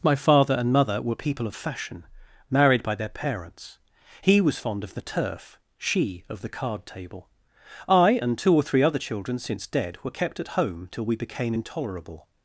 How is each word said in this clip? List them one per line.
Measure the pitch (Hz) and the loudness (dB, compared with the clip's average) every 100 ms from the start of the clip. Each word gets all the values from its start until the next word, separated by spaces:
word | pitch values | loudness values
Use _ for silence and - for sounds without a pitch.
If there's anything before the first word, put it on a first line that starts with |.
"My | 160 | 2
father | 139 - 147 135 | 2 6 6 6
and | 127 120 | 0 2
mother | 135 135 104 | 2 2 -2
were | 117 | -2
people | 113 151 135 | -4 -4 -4
of | 113 | -6
fashion; | - 160 117 - 87 - - - _ _ | -6 -8 -8 -10 -12 -16 -20 -20 _ _
married | 131 143 123 | 4 4 4
by | - | 0
their | 104 110 | -4 -6
parents. | - 147 104 82 - - - _ _ _ - | -4 -6 -4 -10 -16 -20 -20 _ _ _ 0
He | - 202 | 4 4
was | 170 - | 4 0
fond | 120 101 | -6 -4
of | 98 | -6
the | - | -10
turf, | - - 104 90 - _ _ _ | -8 -4 -4 -6 -14 _ _ _
she | - 196 117 90 - | -4 0 -2 -4 -12
of | 107 | -10
the | 110 | -10
card | - 127 104 - | -6 -6 -6 -10
table. | 101 90 92 _ _ _ _ - - - | -14 -12 -14 _ _ _ _ -20 -16 4
I, | 185 180 247 | 6 6 4
and | 123 120 | 0 2
two | 190 | 4
or | 160 | 4
three | 143 131 | 4 4
other | 147 143 | 4 2
children | - 107 95 123 | -4 -6 -4 -6
since | - 101 - | -4 -8 -4
dead, | 143 87 87 | -4 -4 -8
were | 131 | -10
kept | - 175 - | -4 -6 -4
at | 160 | -4
home | - 127 85 90 | -2 -2 -4 -10
till | - 110 | -6 -2
we | 113 | -2
became | - - 120 | -4 -4 -2
intolerable. | 113 - - 120 90 80 82 _ _ | -2 -4 -8 -6 -8 -10 -16 _ _